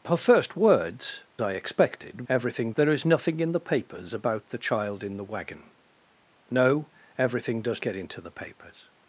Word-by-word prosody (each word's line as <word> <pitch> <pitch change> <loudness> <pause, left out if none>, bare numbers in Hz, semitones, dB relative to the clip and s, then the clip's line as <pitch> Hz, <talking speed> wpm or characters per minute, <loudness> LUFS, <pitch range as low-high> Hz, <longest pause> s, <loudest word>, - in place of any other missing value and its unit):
Her 170 - +2
first 245 +4 +5
words, 405 - +2 0.2
I - - -1
expected, 125 - -1
everything: 125 -2 0
"There 150 0 +5
is 150 -3 +1
nothing 165 0 +2
in 165 0 +1
the 175 0 0
papers 170 - -4
about - - -3
the - - -8
child 105 -1 -2
in 100 -1 -7
the 100 - -8
wagon." 100 -3 -10 0.8
"No; 135 +4 +3 0.3
everything 125 -2 0
does 115 0 -4
get - - -3
into 95 -5 -10
the - - -16
papers." - - -16
130 Hz, 165 wpm, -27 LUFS, 110-165 Hz, 0.8 s, first